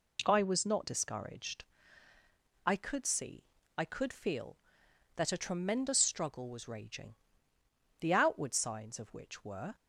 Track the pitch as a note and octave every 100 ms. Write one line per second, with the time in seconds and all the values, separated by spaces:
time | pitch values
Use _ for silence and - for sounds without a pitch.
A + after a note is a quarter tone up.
0 | _ - - G#3 F#3+ F#3 G3+ G#3+ - A#2+
1 | - G#2+ - G2 - - - _ - -
2 | - - _ _ _ _ - G3 - C#4
3 | - - - - _ _ _ - E3 -
4 | C4 - G#3+ C3 - - _ _ _ _
5 | _ - D#3+ A3 - F3 F#3 A#3 C4 C4+
6 | - - D3+ - B2 A#2+ - A2 A2+ -
7 | G#2+ G#2+ _ _ _ _ _ _ _ _
8 | E3 F#3+ D#4 - C#3 - B2 A2 A2 A#2
9 | G#2+ A2 G#2 - G#2 F#2+ D3 -